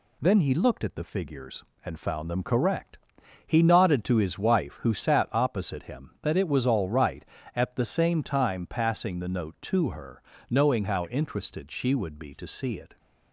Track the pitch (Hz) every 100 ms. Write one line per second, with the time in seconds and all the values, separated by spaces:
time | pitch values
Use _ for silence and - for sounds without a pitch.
0 | _ _ 156 214 143 135 247 - 98 -
1 | 85 104 82 71 65 - - _ - 82
2 | - 78 82 87 - 120 175 180 - -
3 | _ _ - - - 160 165 175 185 135
4 | - 117 95 90 107 113 - - 120 107
5 | - 143 101 117 127 98 - 95 - 67
6 | 67 _ 147 165 180 139 123 110 92 120
7 | 110 - - - - 123 127 - 120 -
8 | 170 170 - 139 120 92 87 - 113 107
9 | 107 90 90 92 80 - - 185 139 76
10 | 67 - _ - - 123 147 117 101 98
11 | 85 127 156 101 - - 76 - 123 135
12 | 85 76 73 71 87 - 131 90 - -
13 | _ _ _